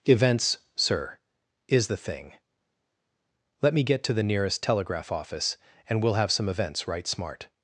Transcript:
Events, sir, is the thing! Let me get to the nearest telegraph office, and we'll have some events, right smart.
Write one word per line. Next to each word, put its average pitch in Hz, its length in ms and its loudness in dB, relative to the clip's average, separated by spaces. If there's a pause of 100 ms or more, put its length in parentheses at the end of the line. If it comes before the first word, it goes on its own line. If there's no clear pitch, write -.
Events, 120 520 4 (180)
sir, - 440 -2 (480)
is 123 220 2
the 101 100 -2
thing! 71 340 -10 (1300)
Let 147 120 4
me 147 100 2
get 131 200 0
to 127 100 -2
the 110 80 2
nearest 101 400 0
telegraph 92 520 -2
office, 78 420 -6 (320)
and 110 160 0
we'll 110 160 2
have 104 100 0
some 101 200 0
events, 90 400 -4
right 87 180 -6
smart. - 440 -8 (160)